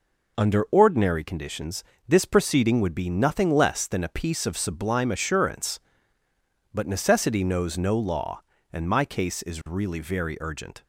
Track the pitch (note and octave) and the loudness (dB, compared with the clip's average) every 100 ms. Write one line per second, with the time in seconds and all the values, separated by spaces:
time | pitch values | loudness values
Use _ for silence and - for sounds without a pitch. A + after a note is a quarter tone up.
0 | _ _ _ - G#2 G#2 - F#3 G#3+ D3 | _ _ _ 0 2 2 4 6 6 6
1 | F#2+ E2 D#2 E2 D2 - D#2 - - _ | 2 2 -4 -8 -8 -8 -8 -10 -14 _
2 | - F3+ - G#3 - D3 A2+ A#2+ F#2+ D#2+ | 2 2 4 2 4 2 4 2 0 -2
3 | F2+ F2 C3+ - F#3 D3 A#2 - - G2 | -2 2 2 2 2 4 2 0 -4 -2
4 | E2+ - E3 D#3+ A2 F2 - D#2+ G#2+ A#2+ | -4 -4 -4 -2 -4 -4 -6 -4 -2 0
5 | B2 F#2 - F#3+ C3 - - - _ _ | 0 -2 0 0 0 -2 -8 -8 _ _
6 | _ _ _ _ _ _ _ G2+ F#2+ F#2+ | _ _ _ _ _ _ _ -6 -4 -2
7 | - G3+ D3+ G#2+ F#2 F2+ F2 F2 F#2 A2 | 2 2 2 0 0 0 -2 -2 0 0
8 | G2+ D#2+ G1+ G1+ _ _ _ E2 E2 A#2 | -2 -4 -6 -10 _ _ _ -6 0 0
9 | - - F2+ - - D#2+ D#2+ F#2 G2+ E2+ | 0 -2 -2 -4 -8 -10 -8 -4 -4 -6
10 | D#2 F#2 E2 D2+ D#2+ D2+ G1+ - | -4 -4 -4 -6 -8 -8 -12 -18